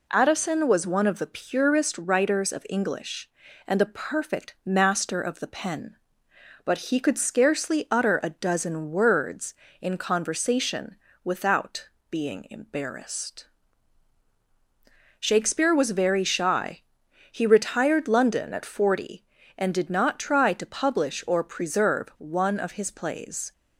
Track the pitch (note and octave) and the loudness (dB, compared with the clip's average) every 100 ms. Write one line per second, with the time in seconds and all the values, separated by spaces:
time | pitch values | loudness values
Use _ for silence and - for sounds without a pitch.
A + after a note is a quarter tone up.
0 | _ G3 C4+ D#4 - D#4+ D4 F3+ F3+ F#3 | _ 2 4 2 0 0 4 2 2 2
1 | G#3 F3 D#3 - - B3+ C#4 D4+ D4+ - | 0 0 -8 -10 -4 2 4 2 0 -6
2 | E3+ F#3 G3 G3+ G3 - - F#3+ G3 - | 0 2 2 0 -2 -6 -6 -4 -2 -6
3 | - - - _ - - - G3 G3+ - | -8 -12 -14 _ -20 -20 -2 0 0 -2
4 | - D4+ D4 - - _ - F#3+ F#3+ G3+ | -4 -4 -4 -8 -8 _ 0 2 4 2
5 | - F3+ F3 E3+ - - G3 D3 - _ | -4 -4 -4 -8 -12 -8 -8 -8 -10 _
6 | _ _ _ _ - - - F3+ - B3+ | _ _ _ _ -20 -8 -2 -2 0 0
7 | D4 A3+ - - C4+ D#4 - D#4 - A3+ | 2 0 0 4 4 2 -2 -2 0 2
8 | A#3+ F3+ E3 - F#3 F3 F3 D#3+ D#3 E3+ | 2 2 -2 -4 -2 -2 -2 -6 -4 2
9 | A3+ E3+ F#2 F#2 - - - _ F#3 F#3 | 4 4 0 -8 -12 -14 -20 _ -6 -6
10 | - F3 D#3+ D#3+ - B3 - D#3 - - | -2 -2 -2 -2 0 0 -2 -6 -10 -18
11 | _ _ F3+ F#3 G3 G3 - - - _ | _ _ -6 -2 0 0 -2 -14 -18 _
12 | _ D#3+ C#3+ F#2+ - - - C#3+ C#3 - | _ -6 -4 -8 -12 -16 -10 -8 -8 -10
13 | - - - - - _ _ _ _ _ | -10 -10 -10 -14 -20 _ _ _ _ _
14 | _ _ _ _ _ _ _ _ _ _ | _ _ _ _ _ _ _ _ _ _
15 | _ _ - G#3+ A3 - D#4+ D#4 B3 F#3+ | _ _ 2 2 2 0 4 4 2 2
16 | F#3 G3 F#3 - F3+ D3+ - - _ _ | 2 2 0 0 0 0 -4 -12 _ _
17 | _ _ _ - A3+ G#3+ G#3+ A#3+ C#4 D#4 | _ _ _ -2 6 6 6 0 2 2
18 | D#4 A3 B3+ D#3+ - F2+ - - G3+ F#3+ | 4 4 4 2 -4 -10 -10 0 2 2
19 | - - _ _ - - F#3+ F3+ F3 F3+ | -4 -16 _ _ -20 -4 -2 0 0 0
20 | B3+ - - C#4+ B3 F3 - - C#4 B3+ | 0 -2 0 2 2 0 -8 -2 0 0
21 | C#3+ - - E3+ E3 - E3 G3+ G#3 D3 | -2 -4 0 0 0 -6 -2 2 2 2
22 | - _ D#3 E3+ F#3+ G3+ F3 - G3 - | -4 _ -6 -2 0 -2 -4 -6 -10 -6
23 | E3 - - - - _ _ | -8 -6 -10 -10 -12 _ _